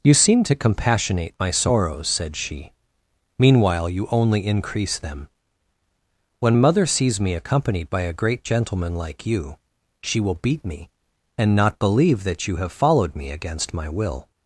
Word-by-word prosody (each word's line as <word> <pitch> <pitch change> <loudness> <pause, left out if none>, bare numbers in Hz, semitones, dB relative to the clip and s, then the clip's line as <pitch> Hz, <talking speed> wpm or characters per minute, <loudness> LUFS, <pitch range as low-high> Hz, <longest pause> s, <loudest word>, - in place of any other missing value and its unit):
"You 145 +1 +8
seem 215 +11 +7
to 140 - +2
compassionate 110 - 0
my 95 -1 -1
sorrows," 90 -8 +1
said 80 -3 -1
she; 75 -2 -7 0.7
"meanwhile 105 -10 +5
you 95 +4 -5
only 110 -3 +1
increase 105 -1 -2
them. 75 -1 -12 1.1
When 120 -1 +3
mother 160 +10 +5
sees 125 -7 +1
me 95 -3 -1
accompanied 95 - -2
by 95 - -3
a 85 -1 -6
great 115 +2 -1
gentleman 95 -7 -3
like 80 -3 -9
you, 90 -10 -4 0.4
she 115 - -2
will 95 -5 -3
beat 145 +2 -2
me, 85 -6 -11 0.5
and 105 -2 +3
not 105 +1 +2
believe 110 - +2
that 90 +2 -4
you 95 - -3
have 90 -1 -6
followed - - +2
me 70 -2 -10
against 80 +2 -6
my 80 -3 -7
will." 85 -5 -6
100 Hz, 160 wpm, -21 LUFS, 85-115 Hz, 1.1 s, You